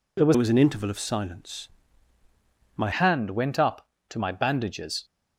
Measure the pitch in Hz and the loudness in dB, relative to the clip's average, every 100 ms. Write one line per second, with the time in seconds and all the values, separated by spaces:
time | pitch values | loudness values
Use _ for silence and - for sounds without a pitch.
0 | _ - 151 135 113 117 147 113 101 98 | _ 2 4 4 4 6 4 2 -6 -6
1 | - 110 95 90 - - - _ _ _ | -4 -4 -4 -10 -14 -16 -16 _ _ _
2 | _ _ _ _ _ _ _ - 107 - | _ _ _ _ _ _ _ -4 -4 2
3 | 185 160 101 101 131 135 143 - _ _ | 0 2 -2 -2 -2 0 0 -2 _ _
4 | _ 117 95 95 123 139 107 - 80 - | _ -6 -4 -2 -2 0 -4 -6 -10 -10
5 | - _ _ | -12 _ _